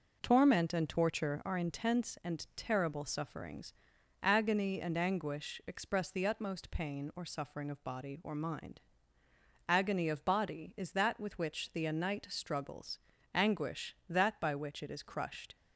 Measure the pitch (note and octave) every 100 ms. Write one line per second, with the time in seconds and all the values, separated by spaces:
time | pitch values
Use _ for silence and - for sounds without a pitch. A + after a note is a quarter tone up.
0 | _ _ - B3 C#4+ F#3+ E3 E3+ D#3+ -
1 | E3 - D3 C#3+ - F3+ E3+ - A3+ A#3+
2 | A#3 - F3+ E3 - - - G#3+ E3+ D3
3 | D3+ - D3 - E2+ D2+ - _ _ _
4 | _ _ - G#3+ A3 G#3+ G3 F#3+ F3 E3
5 | F3+ F#3+ D3+ D3 - - - - - G3
6 | F3 F#3+ F#3+ A3 G3+ F#3 - - D3+ C#3
7 | D3 F3+ E3+ - D3 - D3 C#3+ - B2+
8 | C#3 C#3 D3+ D3+ E3 D#3 - - _ _
9 | _ _ _ _ _ _ - F3+ G3 F#3+
10 | D#3+ D3+ - G3+ G#3 D#3+ D#3+ - F3+ F#3+
11 | G#3+ - G#3 - D#3+ - - E3+ D#3+ D#3
12 | F3+ G3+ - - - D3 C#3 - - -
13 | _ _ _ E3 G#3 F#3 C#3+ - - -
14 | - F3 G3+ - D#3+ C#3+ D3 - D3 D3
15 | - - D3 - - - _